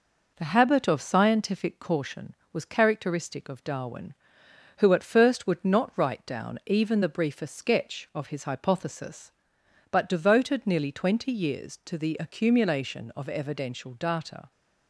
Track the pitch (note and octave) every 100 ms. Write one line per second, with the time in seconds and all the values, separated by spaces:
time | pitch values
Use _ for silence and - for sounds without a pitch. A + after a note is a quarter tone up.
0 | _ _ _ _ D3+ G3+ B3 C#4 - D3+
1 | - F#3 G#3 A3 - F#3+ F3+ _ - D#3+
2 | C3 - - - _ E3+ - - A3 A3
3 | F#3 E3+ - C#3+ - C3 - C3+ B2+ A#2+
4 | - - _ _ _ - - _ G3+ F#3
5 | - A3+ A#3+ A#3+ - E3+ F#3+ G3+ - -
6 | D3 - - A#2+ A#2 A#2+ - G#3 G#3+ G#3+
7 | F3+ - D#3 - D#3 - - A3+ - -
8 | - - C#3 D3 - C3 - F#3 D3+ -
9 | G2+ - - _ _ _ _ _ _ F#3
10 | - F3 F3+ A3+ B3+ C4+ G#3+ E3+ C#3+ -
11 | F#3 A3+ - A#3 D#3+ B2+ - - - E3
12 | D#3+ D#3 D#3 - A3 A#3+ G3+ C#3+ B2+ -
13 | A2+ - C#3 - C#3 C#3+ C3 B2 C3 B2
14 | E3+ E3 - - - _ _ _